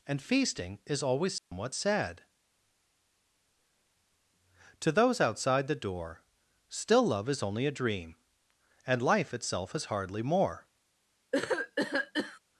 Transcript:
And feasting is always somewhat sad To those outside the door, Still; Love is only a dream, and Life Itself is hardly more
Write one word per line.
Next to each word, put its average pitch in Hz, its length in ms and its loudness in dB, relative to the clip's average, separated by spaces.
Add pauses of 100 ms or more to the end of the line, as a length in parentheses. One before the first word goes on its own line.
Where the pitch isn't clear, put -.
And 143 140 -2
feasting 104 640 0
is 147 180 -2
always 147 300 2
somewhat 101 420 -8
sad 196 500 -2 (2500)
To 160 100 4
those 226 280 4
outside 135 480 2
the 147 80 -2
door, 87 500 -8 (460)
Still; 247 320 4
Love 113 260 2
is 139 140 -2
only 107 220 -2
a 147 60 2
dream, 101 440 -4 (720)
and 127 160 2
Life 175 300 2
Itself 95 420 -4
is 156 100 -4
hardly 101 380 -4
more 139 460 0 (1900)